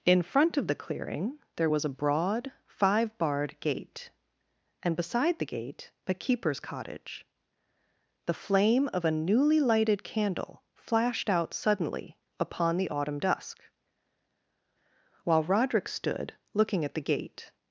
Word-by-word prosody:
In 180 0 +6
front 290 - +3
of - - +2
the - - 0
clearing 255 +8 -5 0.2
there 165 -1 +3
was 150 -1 +1
a 140 -3 -3
broad 180 - 0
five 215 +3 +2
barred 145 -3 -1
gate, - - -4 0.7
and 170 -2 0
beside 240 - +1
the - - -2
gate - - -8 0.2
a 185 - +1
keeper's 185 - -1
cottage. - - -9 1.0
The 170 - -2
flame 220 +8 +4
of 180 -1 -1
a 160 - +4
newly 225 - +4
lighted 220 -6 +3
candle 210 -4 -3
flashed 230 0 0
out 170 -4 +1
suddenly 205 -7 -1 0.2
upon 170 0 0
the 185 -1 0
autumn 145 0 -2
dusk, 185 +6 -1 1.7
while 160 -2 +4
Roderick 215 - +2
stood - - -4 0.2
looking 210 -6 +2
at 145 - -5
the 160 - -3
gate. - - -3
190 Hz, 135 wpm, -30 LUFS, 160-230 Hz, 1.7 s, In